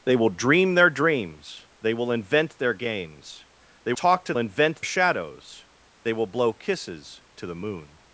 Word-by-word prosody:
They 130 0 +3
will 115 -2 +3
dream 150 - +3
their 175 0 +8
dreams. 130 - -2
They 110 - -1
will 120 +1 -3
invent 150 +8 0
their 120 - 0
games. 90 - -9 0.4
They - - -1
talk 180 +8 +2
to - - -3
invent 150 +8 0
shadows. 180 -3 -2 0.4
They 115 - -1
will 115 0 -3
blow 120 -1 0
kisses 105 - -8 0.2
to - - -12
the 85 - -10
Moon. 85 -5 -11
120 Hz, 160 wpm, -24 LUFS, 100-155 Hz, 0.4 s, their